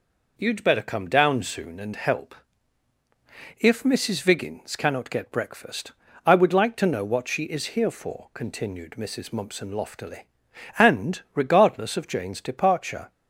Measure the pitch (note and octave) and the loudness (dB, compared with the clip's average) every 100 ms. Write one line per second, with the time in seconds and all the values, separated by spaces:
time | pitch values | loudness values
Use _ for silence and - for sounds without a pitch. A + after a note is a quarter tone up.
0 | _ _ _ _ G#3+ A3 - A#2+ - A2 | _ _ _ _ -2 2 2 2 0 -6
1 | F2+ C3+ D3 C3 F#2+ - D#2+ E2+ G#2 G2+ | 2 4 4 2 -2 -10 -10 -10 -10 -4
2 | - A#2+ - - _ _ _ _ _ _ | -2 -2 -4 -20 _ _ _ _ _ _
3 | _ _ _ - - - A3 A#3 C4 C4+ | _ _ _ -20 -20 2 4 4 2 2
4 | - E3 F3+ E3+ D#2 D#2 - - D3+ C3 | 0 0 2 2 0 -12 -12 -2 0 0
5 | A2 A#2 - A#2+ G#2 - - - - _ | -4 -6 -4 -6 -6 -12 -12 -12 -14 _
6 | _ - - F3+ F3+ F#3 A3+ A3+ G3 A#2+ | _ -2 4 6 6 4 2 2 0 0
7 | G2+ B2 - - D#3 D3+ - A3+ G#3+ - | 0 -2 -2 -6 -6 -6 -4 -2 -2 -2
8 | - - - - A2+ - G#2+ F2+ E2 - | -10 -12 -14 -10 -8 -6 -8 -8 -12 -10
9 | G#2 - - A2 G2+ - G2 G#2 G2 - | -10 -10 -8 -8 -8 -12 -8 -8 -8 -10
10 | F2 F2+ _ _ _ - - - A3+ B2 | -14 -14 _ _ _ -20 -16 6 6 6
11 | A#2+ F3+ _ - C3 E3+ D3 - A2 - | -4 -8 _ -4 4 6 6 2 -8 -8
12 | - G2+ F2+ G2 - - F#3+ F3 - - | -6 -6 -6 -8 -10 0 2 2 -4 -12
13 | - _ | -14 _